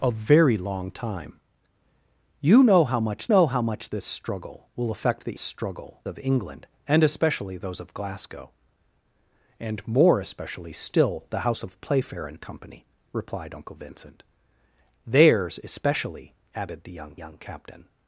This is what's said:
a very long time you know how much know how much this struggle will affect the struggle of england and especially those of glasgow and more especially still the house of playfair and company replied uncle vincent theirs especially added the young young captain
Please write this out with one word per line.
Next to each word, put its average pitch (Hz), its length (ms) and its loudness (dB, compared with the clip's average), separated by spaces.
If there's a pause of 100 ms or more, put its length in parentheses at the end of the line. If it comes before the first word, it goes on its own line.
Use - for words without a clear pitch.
a 131 60 2
very 123 480 6
long 95 320 -4
time - 500 -8 (1000)
you 202 240 8
know 190 220 8
how 120 140 0
much 107 300 -2
know 185 220 6
how 123 140 0
much 113 280 -4
this 104 160 -4
struggle 90 720 -8
will 120 140 -2
affect - 340 -2
the 110 140 -6
struggle - 680 -8
of 85 100 -8
england 113 480 -2 (220)
and 160 160 4
especially 127 540 0
those 90 240 -6
of 82 120 -14
glasgow 98 580 -8 (1080)
and 110 260 -6
more 127 360 4
especially 85 500 -10
still 104 580 0
the 98 120 -6
house 120 200 -2
of - 200 -12
playfair 113 440 -2
and 76 140 -12
company - 460 -16 (260)
replied 85 420 -8
uncle 76 220 -14
vincent 73 480 -16 (840)
theirs 117 560 4
especially - 720 -4 (220)
added 85 280 -8
the 90 100 -14
young 78 240 -14
young 80 200 -16
captain 82 520 -16 (180)